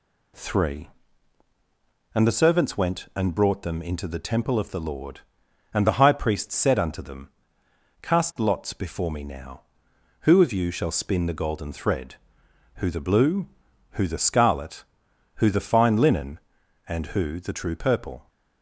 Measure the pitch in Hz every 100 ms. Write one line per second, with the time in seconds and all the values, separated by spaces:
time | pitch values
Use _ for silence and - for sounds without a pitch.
0 | _ _ _ - - 104 78 71 73 _
1 | _ _ _ _ _ _ _ _ _ _
2 | _ 110 110 - 160 170 143 - 90 90
3 | - - 95 85 101 98 87 82 85 95
4 | 90 85 - 113 117 120 101 90 80 69
5 | 69 67 _ _ _ _ _ 107 98 101
6 | 139 143 120 101 - - 139 117 82 76
7 | 69 67 69 _ _ _ _ _ _ _
8 | - 170 165 - 107 92 - - 87 -
9 | 87 76 71 67 65 65 _ _ _ _
10 | _ _ - 185 156 98 87 - 85 -
11 | - 92 85 80 80 76 76 71 - 73
12 | 65 - _ _ _ _ _ - 92 80
13 | 71 104 139 196 - _ _ _ _ -
14 | 92 80 - 120 117 76 76 - _ _
15 | _ _ _ - 110 98 - 113 117 107
16 | 151 90 69 80 _ _ _ _ - 85
17 | 78 104 80 85 95 - 90 82 135 117
18 | - 62 _ _ _ _